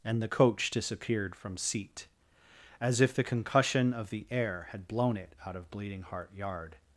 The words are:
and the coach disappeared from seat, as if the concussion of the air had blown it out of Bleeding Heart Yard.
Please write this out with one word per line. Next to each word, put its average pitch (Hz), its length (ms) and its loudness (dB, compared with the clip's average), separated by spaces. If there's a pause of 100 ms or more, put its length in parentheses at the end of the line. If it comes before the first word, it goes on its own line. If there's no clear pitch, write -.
and 113 160 0
the 110 60 -2
coach 113 460 4
disappeared 107 640 -2
from 95 200 -10
seat, - 520 -6 (760)
as 120 180 2
if 131 140 8
the 135 100 2
concussion 123 720 2
of 113 160 -6
the 107 220 -8
air 104 400 -2
had 98 160 -12
blown 117 300 0
it 90 180 -12 (100)
out 92 100 -8
of 87 140 -12
Bleeding 101 340 -8
Heart 90 320 -10
Yard. 90 420 -8 (200)